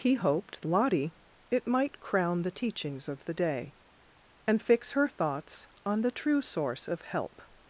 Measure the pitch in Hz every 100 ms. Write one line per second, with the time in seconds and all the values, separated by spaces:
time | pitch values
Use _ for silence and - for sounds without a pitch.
0 | 247 220 170 151 - - 156 175 262 170
1 | 151 - - - _ 247 - 254 277 -
2 | - 196 175 175 175 - 240 - 147 135
3 | 147 139 - 170 170 135 120 - - -
4 | - - _ _ - 214 - 233 - 277
5 | 285 - 160 139 - - - - 196 214
6 | 247 - 302 285 - - 139 120 - 170
7 | - 170 98 - - -